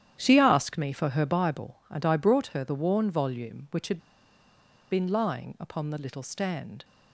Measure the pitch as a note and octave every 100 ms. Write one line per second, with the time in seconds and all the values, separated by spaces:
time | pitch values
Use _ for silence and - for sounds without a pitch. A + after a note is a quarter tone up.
0 | _ - - C4+ C#4 C#3 - - C#3+ C3+
1 | D3+ C3+ C#3+ F3 F3 C3+ - - _ D3+
2 | D#3+ D#3+ G3 C4+ - D3 C3 C#3+ E3+ G3+
3 | G#3+ D#3+ C3+ B2 A2+ A#2+ C#3+ E3 - E3+
4 | _ _ _ _ _ _ _ _ _ F#3
5 | F#3 G#3 G#3+ C3 - - - D#3+ D3+ D3+
6 | C3+ C#3 B2+ - F#3+ D#3+ - G#2+ - _
7 | _